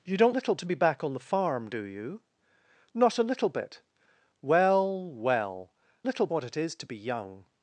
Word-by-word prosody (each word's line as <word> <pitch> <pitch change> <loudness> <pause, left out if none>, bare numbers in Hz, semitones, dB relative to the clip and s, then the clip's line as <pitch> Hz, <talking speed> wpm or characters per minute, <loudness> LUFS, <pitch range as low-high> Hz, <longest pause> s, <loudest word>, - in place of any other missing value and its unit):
"You 190 +1 -3
don't 235 +3 +6
little 260 +1 0
to 180 - -8
be 180 - -1
back 165 -4 +2
on 150 -4 -3
the 130 - -7
farm, 135 - -1
do 110 0 -6
you! 105 - -10 0.7
Not 240 0 +4
a 235 - +5
little 260 +2 0
bit! - - -7 0.6
Well, 190 +4 +4
well; 110 - -2 0.3
little 260 -5 0
what 160 -5 -2
it 120 - -11
is 160 0 -2
to 145 - -11
be 120 - -10
young!" 100 -4 -7
160 Hz, 190 wpm, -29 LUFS, 120-195 Hz, 0.7 s, don't